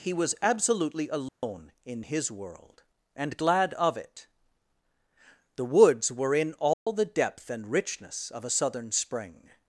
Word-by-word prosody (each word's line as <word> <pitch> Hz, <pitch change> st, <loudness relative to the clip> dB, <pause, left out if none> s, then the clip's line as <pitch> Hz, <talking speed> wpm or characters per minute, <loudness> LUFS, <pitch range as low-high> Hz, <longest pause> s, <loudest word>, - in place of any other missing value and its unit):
He 180 Hz, -2 st, -3 dB
was 170 Hz, -2 st, +1 dB
absolutely 200 Hz, -9 st, +1 dB
alone 120 Hz, -, -8 dB
in 120 Hz, -2 st, -9 dB
his 150 Hz, +2 st, -3 dB
world, 100 Hz, -2 st, -16 dB, 0.3 s
and 145 Hz, +1 st, -5 dB
glad 180 Hz, +4 st, +3 dB
of 165 Hz, -1 st, +1 dB
it. -, -, -14 dB, 1.3 s
The -, -, -3 dB
woods 445 Hz, -, +7 dB
were 135 Hz, +2 st, -1 dB
in 155 Hz, +1 st, +1 dB
all 155 Hz, +10 st, -1 dB
the 215 Hz, 0 st, +2 dB
depth 205 Hz, -9 st, -3 dB
and 110 Hz, -3 st, -8 dB
richness -, -, -3 dB
of 120 Hz, +1 st, -11 dB
a -, -, -7 dB
Southern 125 Hz, -4 st, 0 dB
spring. 105 Hz, -5 st, -3 dB
150 Hz, 150 wpm, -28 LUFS, 120-175 Hz, 1.3 s, woods